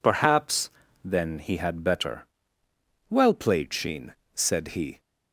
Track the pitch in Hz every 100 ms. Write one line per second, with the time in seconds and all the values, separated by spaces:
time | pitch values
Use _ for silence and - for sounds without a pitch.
0 | - - 151 151 - - - _ _ _
1 | 92 92 82 80 - 85 87 85 85 87
2 | 67 58 - _ _ _ _ _ _ _
3 | _ 233 254 - 113 87 69 - - 76
4 | 64 - _ - - 85 78 95 71 -
5 | _ _ _